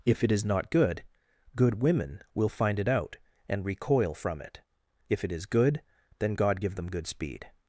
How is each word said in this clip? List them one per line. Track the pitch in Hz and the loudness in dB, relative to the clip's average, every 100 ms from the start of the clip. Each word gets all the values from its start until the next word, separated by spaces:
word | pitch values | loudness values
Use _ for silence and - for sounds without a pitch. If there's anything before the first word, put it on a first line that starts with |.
If | - 110 | 2 2
it | 110 | 2
is | 107 | 2
not | 107 95 - | 2 -2 2
good, | 165 117 82 - _ _ _ - | 2 2 0 -12 _ _ _ -14
good | 120 123 110 | 2 2 4
women | 139 165 71 87 - | 2 2 -2 -10 -8
will | - 107 | 0 0
find | - 107 101 | 2 0 2
it | 101 | 0
out | 127 - - _ _ - | 0 -2 -12 _ _ -6
and | 101 | -4
recoil | 95 98 - 135 92 | -2 -6 0 2 2
from | 76 - 78 | -2 -6 -6
it. | - - _ _ _ _ _ | -10 -18 _ _ _ _ _
If | 104 | -4
it | 92 | -2
is | 85 | -6
good | 95 117 131 147 _ _ _ _ | 0 2 4 0 _ _ _ _
then | 107 | -4
God | 104 101 95 | 2 2 2
give | 98 90 | -2 -4
them | 85 | -6
good | 87 78 | -6 -8
speed. | - 73 60 - _ | -8 -8 -8 -16 _